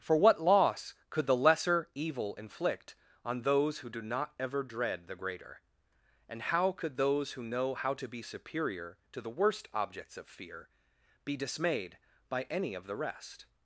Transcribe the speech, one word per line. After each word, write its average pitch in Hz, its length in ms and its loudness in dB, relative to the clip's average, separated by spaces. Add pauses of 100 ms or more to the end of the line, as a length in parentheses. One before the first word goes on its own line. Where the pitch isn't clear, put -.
For 160 160 2
what 196 240 8
loss 165 540 4 (160)
could 147 160 0
the 135 80 8
lesser 160 580 4
evil 135 400 -4
inflict 110 640 -4 (280)
on 120 200 -2
those 143 360 4
who 123 100 -10
do 113 120 -6
not 120 380 -4
ever 131 240 -2
dread 113 420 -2
the 92 100 -8
greater? 90 460 -8 (640)
And 113 140 -8
how 180 300 2
could 156 260 -6
those 139 360 2
who 127 100 -8
know 127 320 -2
how 135 180 -2
to 123 140 -6
be 117 160 -10
superior 98 760 -6 (140)
to 120 100 -8
the 110 80 -8
worst 190 460 0
objects 98 420 -4
of 87 100 -12
fear 85 420 -14 (540)
be 143 140 -4
dismayed 131 640 -4 (300)
by 131 200 -4
any 156 240 -4
of 90 140 -8
the 101 80 -4
rest? - 500 -8 (200)